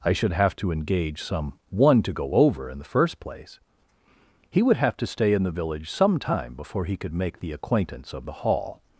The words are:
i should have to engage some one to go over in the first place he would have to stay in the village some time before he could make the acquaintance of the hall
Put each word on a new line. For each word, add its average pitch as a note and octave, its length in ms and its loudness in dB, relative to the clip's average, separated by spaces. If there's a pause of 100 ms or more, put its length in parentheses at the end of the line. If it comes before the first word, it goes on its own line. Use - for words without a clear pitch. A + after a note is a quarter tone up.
i F2+ 100 4
should F#2 200 0
have G2 240 2
to F#2 140 -2
engage D#2 500 -2
some D2+ 320 -6 (160)
one B2 340 6
to F#2 100 -4
go C#2+ 220 -4
over F#2+ 360 4
in C#2 100 -10
the C#2+ 60 -12
first E3 340 0
place - 400 -16 (880)
he G3+ 140 2
would A#3+ 140 6
have B2 200 0
to G#2+ 100 -4
stay G#2 260 2
in G2 100 2
the F2+ 80 0
village D#2+ 400 -4
some F#3+ 280 2
time B1 360 -4
before F2 300 -6
he F#2 120 -2
could E2 160 -6
make F2 280 -4
the E2 120 -8
acquaintance D#2+ 600 -4
of C2 140 -10
the - 180 -12
hall D2 380 -2 (180)